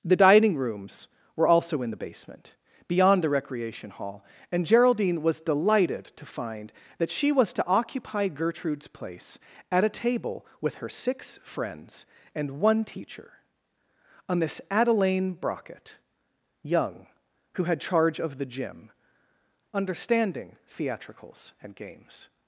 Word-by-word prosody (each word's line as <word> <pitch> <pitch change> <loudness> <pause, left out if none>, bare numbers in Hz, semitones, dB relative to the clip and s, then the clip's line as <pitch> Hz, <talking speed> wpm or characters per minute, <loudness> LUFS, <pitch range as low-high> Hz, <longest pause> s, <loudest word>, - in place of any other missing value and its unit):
The 185 +1 +5
dining 200 -1 +8
rooms 110 -7 -6 0.3
were 160 - +3
also 170 -4 +4
in 115 - -4
the 110 - -6
basement, - - -13 0.3
beyond 185 +2 +5
the 160 - +1
recreation 120 -7 -4
hall, 100 +1 -10 0.2
and 175 -1 -1
Geraldine 215 -6 +4
was 160 -1 +1
delighted 175 +5 +1
to 150 - -16
find 110 -5 -9 0.3
that 165 - -1
she 290 0 +2
was 255 -8 +3
to - - -1
occupy 210 0 0
Gertrude's 160 -1 -4
place 90 0 -13 0.3
at 180 +3 +4
a - - +4
table 240 +2 -4
with - - -3
her - - -8
six 260 +1 -6
friends - - -9 0.3
and 145 -1 -6
one 220 +1 +4
teacher, 465 - -14 1.0
a 180 - 0
Miss 160 -4 -2
Adelaine 195 -4 +3
Brockett, 175 - -8 0.7
young, - - -1 0.5
who 180 - -1
had 170 -1 -1
charge 165 -3 +2
of 145 -4 -5
the 140 - -4
gym, 130 +1 -9 0.8
understanding 200 +2 -1
theatricals - - -9
and - - -16
games. - - -16
175 Hz, 135 wpm, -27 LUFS, 145-210 Hz, 1.0 s, dining